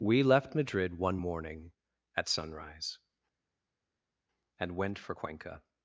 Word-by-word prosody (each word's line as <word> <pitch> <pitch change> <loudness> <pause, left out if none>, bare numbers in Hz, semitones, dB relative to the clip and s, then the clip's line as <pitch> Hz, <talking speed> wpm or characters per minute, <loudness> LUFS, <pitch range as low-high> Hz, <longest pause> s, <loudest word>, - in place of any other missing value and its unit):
We 115 +6 +6
left 135 +2 +6
Madrid 95 - +1
one 95 +1 +1
morning 85 -2 -6 0.4
at - - 0
sunrise, 80 -1 -3 1.6
and 90 -1 -4
went 100 +1 -2
for - - -7
Cuenca. 75 - -10
90 Hz, 115 wpm, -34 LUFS, 80-100 Hz, 1.6 s, We